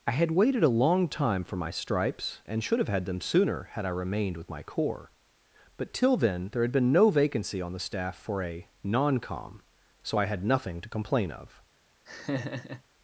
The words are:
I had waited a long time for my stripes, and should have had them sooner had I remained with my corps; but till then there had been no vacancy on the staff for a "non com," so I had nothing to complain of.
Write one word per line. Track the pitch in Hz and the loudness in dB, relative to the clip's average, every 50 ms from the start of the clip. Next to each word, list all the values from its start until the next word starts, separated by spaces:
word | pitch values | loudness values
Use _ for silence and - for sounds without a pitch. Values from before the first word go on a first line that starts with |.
| _ | _
I | 120 | -2
had | 117 139 170 156 | 2 2 2 4
waited | 160 175 214 269 262 240 175 | 4 4 4 4 4 4 4
a | 135 | 4
long | 117 113 123 156 175 185 180 160 | 6 4 4 4 4 4 2 0
time | - - 143 120 101 95 90 | 0 0 0 2 2 0 -2
for | - 104 | -2 -4
my | 92 82 80 | -4 -4 -4
stripes, | - - - - 110 92 95 123 - - - - - - _ | -6 -8 -4 0 0 2 2 0 -2 -4 -8 -8 -8 -8 _
and | - 107 113 107 | -4 -4 -2 0
should | - 233 247 | 0 0 0
have | 185 | 2
had | 117 101 95 90 | 0 0 0 0
them | 95 90 90 | -2 -4 -4
sooner | - - - 175 202 139 90 67 - - - | -4 2 2 2 2 2 0 -4 -6 -8 -8
had | 110 95 | -4 -4
I | 92 | -2
remained | 90 90 90 92 98 107 104 95 87 | -2 -2 -2 -2 0 0 0 -2 -2
with | 82 80 - | -6 -8 -10
my | 82 73 - | -10 -10 -10
corps; | - - - 156 127 87 - - - _ _ _ _ _ _ _ _ _ - - - _ | -6 -4 -2 -2 -2 -4 -6 -10 -18 _ _ _ _ _ _ _ _ _ -20 -20 -20 _
but | - 135 - - | -8 -8 -8 0
till | - 247 269 262 | 2 2 4 4
then | 190 127 104 90 87 90 95 - | 4 4 2 2 0 -4 -4 -2
there | 120 | 0
had | 117 120 | 0 2
been | 123 135 123 123 139 | 2 4 4 6 6
no | 175 214 220 | 6 6 6
vacancy | 160 147 143 143 - 117 98 - - 92 | 6 4 2 2 0 -2 -4 -2 -4 -4
on | 90 87 90 | -4 -4 -6
the | 92 | -8
staff | - - - 95 92 92 87 | -8 -6 -4 -4 -4 -4 -6
for | - - - 101 95 | -8 -6 -4 -2 -2
a | 92 87 85 85 85 _ _ _ - | -2 -4 -6 -8 -12 _ _ _ -4
"non | 98 107 123 143 147 139 120 | 0 0 2 2 2 2 0
com," | - - 90 64 52 53 - - _ _ _ _ _ _ _ _ _ | -2 -4 -8 -8 -8 -12 -16 -18 _ _ _ _ _ _ _ _ _
so | - - | -2 0
I | 104 101 | 0 0
had | 98 104 90 92 | 0 -2 -2 2
nothing | 107 131 131 - 95 82 85 | 0 0 0 0 -6 -8 -8
to | 87 113 | -10 -6
complain | - 110 104 - - 123 101 82 | -6 -6 -2 0 0 0 0 -2
of. | 60 - - - - - - _ _ _ _ _ _ _ _ - - - - - 139 127 123 135 135 123 - - 135 127 _ _ _ _ | -6 -10 -16 -18 -20 -20 -20 _ _ _ _ _ _ _ _ -18 -18 -10 -6 -4 -4 -4 -4 -6 -8 -10 -10 -12 -16 -16 _ _ _ _